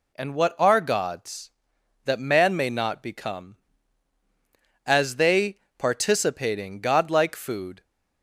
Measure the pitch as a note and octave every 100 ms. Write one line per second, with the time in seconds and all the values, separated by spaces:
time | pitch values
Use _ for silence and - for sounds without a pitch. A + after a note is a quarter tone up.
0 | _ - C3+ C#3+ E3 - F3+ A3 D3 A2
1 | F2+ F2 - - - _ _ _ _ _
2 | - B2+ C3+ D3 F#3 F3+ C3 A#2 A2+ -
3 | B2 - A2+ F#2+ F#2 G#2 _ _ _ _
4 | _ _ _ _ _ _ _ _ - C#3+
5 | C#3 B2+ D#3+ F#3+ G3+ F#3+ _ _ B2+ A#2+
6 | - G#3 D#3+ - A#2+ G#2 G2 G2+ A#2+ C#3+
7 | E3 D#3+ E3 - - G#2+ F#2 F#2 _ _
8 | _ _